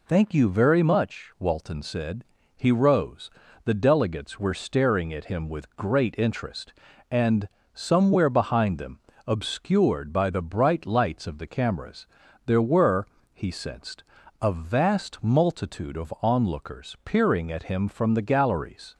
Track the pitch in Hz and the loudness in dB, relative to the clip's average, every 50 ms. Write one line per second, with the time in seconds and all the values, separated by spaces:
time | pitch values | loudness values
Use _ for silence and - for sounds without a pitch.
0 | _ - 160 190 214 - - 151 123 101 90 107 117 139 160 175 170 156 180 202 | _ 2 2 2 4 4 4 2 2 4 4 4 4 4 4 4 4 4 4 2
1 | 113 - - - - - _ _ 92 90 80 80 _ - 82 76 73 - - 85 | 0 -2 -6 -20 -20 -20 _ _ -2 -2 -2 -2 _ -8 -8 -8 -8 -6 -6 -6
2 | 78 78 92 120 - _ _ _ _ _ _ _ - 127 123 113 131 143 139 107 | -4 -4 -6 -8 -10 _ _ _ _ _ _ _ 2 2 2 4 4 4 4 4
3 | 78 - - - - - _ - _ - - - _ 117 110 101 101 127 151 156 | 0 -4 -10 -16 -18 -20 _ -20 _ -20 -20 -8 _ -4 -2 2 4 4 4 4
4 | 120 90 80 76 71 - - - 104 95 92 - - - - 131 135 127 107 92 | 2 -2 -4 -8 -10 -12 -10 -4 -4 -4 -2 -4 -10 -2 0 0 2 2 2 0
5 | 85 80 78 76 - - 98 85 80 78 78 76 71 _ _ - 95 98 120 139 | -2 -4 -8 -10 -8 -6 -6 -6 -4 -6 -8 -8 -10 _ _ -8 -4 0 0 2
6 | 131 101 - - 113 117 107 - - - - - - - _ _ - - - - | 0 0 0 0 -2 -2 -2 -4 -10 -12 -12 -14 -16 -16 _ _ -20 -20 -20 -20
7 | _ _ 127 120 120 113 110 107 101 - _ _ _ _ _ - - - 165 180 | _ _ -2 0 2 2 2 0 0 -4 _ _ _ _ _ -14 -2 2 2 4
8 | 196 196 196 185 165 139 123 123 107 - 123 117 110 101 90 69 69 65 65 - | 4 4 4 4 2 4 2 0 0 2 0 2 2 2 0 -4 -6 -12 -12 -18
9 | _ - _ _ _ - 110 107 - - - - - - 180 202 196 127 87 71 | _ -20 _ _ _ -4 -4 -2 -2 -8 -10 -10 -4 0 2 4 4 2 2 -2
10 | 73 76 80 95 95 95 90 95 87 80 87 104 127 151 170 160 - 95 107 123 | -6 -2 0 0 0 2 0 -2 -4 -2 0 2 2 2 2 0 -4 -2 0 0
11 | 117 85 78 _ - - 78 76 82 - - - 127 117 98 76 64 64 - - | 0 0 -4 _ -10 -12 -10 -10 -12 -8 -4 -2 -2 0 -2 -4 -8 -12 -16 -20
12 | - _ _ _ _ - _ _ _ - 117 117 113 117 156 185 175 120 92 95 | -20 _ _ _ _ -20 _ _ _ 2 2 2 4 4 4 4 4 4 2 0
13 | 104 _ _ _ _ _ _ - - 92 - - - - 67 67 - - - - | -2 _ _ _ _ _ _ -8 -6 -6 -6 -8 -10 -12 -12 -12 -16 -18 -18 -18
14 | _ _ _ - _ - _ _ 117 107 92 85 80 80 117 131 160 190 208 190 | _ _ _ -20 _ -20 _ _ -2 -2 -2 -2 -4 -2 0 2 2 2 0 -2
15 | - - - - - 110 123 151 170 175 - - 107 - - - 90 71 71 80 | -4 -8 -12 -4 0 2 4 4 4 2 0 -4 -10 -8 -8 -10 -10 -8 -6 -8
16 | 82 80 - _ - 113 123 127 120 92 76 71 _ - - - - - - _ | -8 -8 -8 _ 0 2 2 2 2 0 -2 -4 _ -12 -14 -14 -14 -20 -20 _
17 | _ - - 220 226 190 123 87 82 82 82 78 - - 95 92 101 101 - - | _ -2 0 2 2 2 2 0 -2 -4 -8 -8 -6 -4 -2 -2 -2 -4 -2 -2
18 | 117 113 113 113 104 101 135 135 139 127 95 80 64 57 - - - - _ | 0 0 2 0 0 0 2 2 2 2 0 -2 -4 -8 -12 -20 -20 -20 _